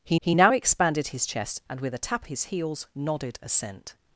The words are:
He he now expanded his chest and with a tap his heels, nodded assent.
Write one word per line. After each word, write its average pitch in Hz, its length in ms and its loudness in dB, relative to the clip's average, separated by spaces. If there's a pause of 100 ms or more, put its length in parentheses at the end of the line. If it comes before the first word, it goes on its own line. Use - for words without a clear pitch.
He 165 160 4
he 170 160 2
now 185 180 8
expanded 165 580 2
his - 180 -4
chest - 420 -6
and 131 120 -10
with 127 140 -4
a 123 40 -6
tap - 280 -4
his - 180 -6
heels, 160 500 -4
nodded 143 480 -4
assent. - 520 -6 (200)